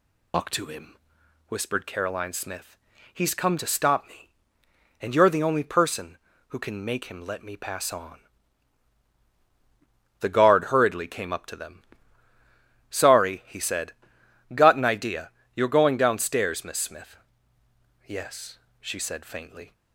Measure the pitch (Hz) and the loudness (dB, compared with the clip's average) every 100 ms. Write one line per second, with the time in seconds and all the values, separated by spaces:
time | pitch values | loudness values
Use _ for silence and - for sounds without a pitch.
0 | _ _ _ - - - 95 78 - _ | _ _ _ -4 -4 -8 -8 -14 -18 _
1 | _ _ _ _ _ 110 - 98 - - | _ _ _ _ _ -8 -4 -4 -4 -4
2 | 92 92 90 90 - 92 - _ _ _ | -4 -4 -6 -8 -10 -12 -16 _ _ _
3 | - - 175 - 185 170 - - 143 143 | -20 -6 -4 0 -2 -2 -4 0 2 0
4 | - - _ _ _ _ _ _ _ _ | -4 -20 _ _ _ _ _ _ _ _
5 | 117 135 190 160 160 156 143 - 165 - | -4 4 4 4 0 -2 0 2 2 -2
6 | 85 85 _ _ _ 131 - 104 104 123 | -10 -18 _ _ _ -10 -8 -6 -6 -6
7 | - 92 87 101 104 101 - 95 - 90 | -8 -12 -10 -12 -12 -12 -10 -8 -8 -10
8 | 85 87 _ _ _ _ _ _ _ _ | -14 -20 _ _ _ _ _ _ _ _
9 | _ _ _ _ _ _ _ _ _ _ | _ _ _ _ _ _ _ _ _ _
10 | _ _ 101 101 107 98 - 135 113 87 | _ _ 0 6 8 6 4 4 4 2
11 | 87 - 92 87 - 80 80 92 _ - | -10 -8 -8 -8 -10 -16 -16 -18 _ -20
12 | _ _ _ _ _ _ _ _ _ - | _ _ _ _ _ _ _ _ _ 4
13 | 143 127 95 95 - 95 - 87 82 _ | 8 8 6 -4 -14 -10 -4 -4 -6 _
14 | _ _ _ _ _ 127 156 143 123 110 | _ _ _ _ _ 6 6 6 0 -2
15 | 117 80 80 _ _ - 127 151 151 127 | -6 -8 -12 _ _ -4 0 4 4 4
16 | 127 110 - 131 95 82 - - - 78 | 2 2 -2 0 0 -2 -8 -8 -8 -10
17 | - - _ _ _ _ _ _ _ _ | -18 -20 _ _ _ _ _ _ _ _
18 | - 98 90 - - - _ _ - 92 | -12 -10 -10 -14 -16 -20 _ _ -12 -10
19 | - 80 - 85 85 95 87 _ _ | -8 -10 -12 -14 -14 -18 -20 _ _